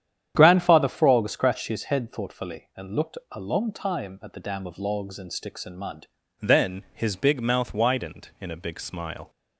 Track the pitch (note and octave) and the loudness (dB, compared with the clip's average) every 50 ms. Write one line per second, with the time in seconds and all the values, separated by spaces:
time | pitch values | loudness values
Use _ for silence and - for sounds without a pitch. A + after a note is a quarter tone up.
0 | _ _ _ _ _ _ _ - E3 E3+ F#3 F#3 - - E3+ D#3 C#3 B2+ - - | _ _ _ _ _ _ _ 8 8 10 8 6 6 6 6 6 6 2 0 2
1 | D#3+ C#3 B2+ A#2+ G#2 G#2 - - - B2+ A#2 - - - A2+ G#2 - - C#3+ C3+ | 4 6 6 4 2 -2 -4 0 2 0 2 0 -4 -6 -6 -6 -2 -2 -2 -2
2 | A#2+ A2+ - - G2+ F#2 - - F#2+ F2+ E2+ - _ _ _ G2 G2 F#2+ G2 C3 | -2 -4 -6 -8 -8 -8 -8 -10 -8 -8 -8 -12 _ _ _ -14 -10 -4 -2 -2
3 | D#3+ - - - _ _ - A2 F#2+ G2 A#2+ F#3+ A#3 A3+ - - - G3 F3+ D3 | -2 -4 -6 -16 _ _ -12 -10 -6 -2 -2 -2 -2 -2 -6 -4 -4 -4 -4 -2
4 | A2 F#2+ F#2+ G2 - G#2 - G2 - G#2 G2 G2 F#2+ G#2+ F#2 - G2 G2+ G#2 G#2 | -6 -8 -10 -12 -14 -14 -14 -8 -6 -6 -6 -4 -6 -8 -8 -4 -4 -2 -2 -4
5 | G2+ G2 F#2+ - F#2 F2 - - - G#2 _ - - G2+ F2+ F2+ G2 F#2 D#2+ D#2 | -6 -8 -10 -12 -12 -10 -10 -10 -10 -10 _ -10 -14 -12 -10 -8 -8 -8 -10 -12
6 | - _ _ _ _ _ _ _ A2 G2+ C3 D#3+ B2+ F#2 F2+ F#2+ - - _ - | -18 _ _ _ _ _ _ _ 2 4 4 4 4 0 -4 -10 -12 -16 _ -4
7 | A#2 A2 G2+ - - C#3 D3+ C3+ A#2 A#2+ B2 B2+ B2 - - G#2+ A2+ B2 C3 B2 | -4 -4 -2 0 0 0 0 2 0 0 0 0 -2 -2 0 0 2 2 0 -2
8 | F2 D#2+ D#2+ - - - _ _ G2 F2 E2 E2+ F2 F2 E2 - - - - E2+ | -6 -8 -12 -14 -20 -20 _ _ -8 -8 -8 -6 -8 -8 -8 -8 -12 -10 -8 -8
9 | E2+ E2 D#2+ - - - _ _ _ _ _ | -6 -8 -8 -10 -14 -16 _ _ _ _ _